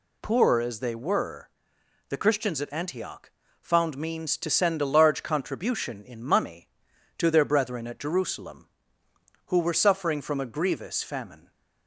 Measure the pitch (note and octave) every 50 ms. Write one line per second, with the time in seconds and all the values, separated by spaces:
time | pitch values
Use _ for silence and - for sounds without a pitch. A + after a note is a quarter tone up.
0 | _ _ _ _ - - A3 B3+ A#3 D#3+ B2 A#2 A#2+ B2 A#2 G#2 B2+ A#2+ A2+ A2+
1 | B2 D#3 G3+ F3 A2+ E2 D2+ C#2+ - _ _ _ _ _ _ _ _ _ _ _
2 | _ _ C#3 - - G3+ G#3+ - - G#3 D#3+ B2 C#3+ - C#3+ D#3 F#3 F3+ - B2
3 | G#2 D#2+ D2 - - - _ _ _ _ _ _ _ - E3+ E3+ E3+ D#3+ C3+ C3+
4 | D#3 E3 E3 D#3+ D#3+ D#3 - - - D#3 - - F#3 E3+ E3 D3+ D3 C#3 C#3 D#3
5 | D#3+ D#3 C#3 - - - D#3+ C#3+ B2+ - C#3 A2+ F3 A#3 A#3+ - - - A2 G2
6 | G2 A#2+ B2 A2+ A#2 C#3 F3+ G#3+ D#3 F2+ E2+ E2+ _ _ _ _ _ _ _ _
7 | _ _ _ - E3 E3 D3 D#3+ D3 A#2 D3 C#3+ B2+ A2+ B2+ A#2+ A2+ A#2+ A#2 _
8 | - D3+ E3 F#3 F#3 - - - F#2+ D#2+ D2 C#2 - _ _ _ _ _ _ _
9 | _ _ _ _ _ _ _ _ _ _ F#3 F3+ D#3+ F3 D#3+ - - G#3 F#3 -
10 | - E3+ D3+ D3 - - C#3+ C#3 C3+ A#2+ A2 D3 F3 F#3+ E3 G#2+ G#2+ - - -
11 | - - D3 C3+ A#2 F#2 E2 D#2+ E2 _ _ _ _ _ _ _ _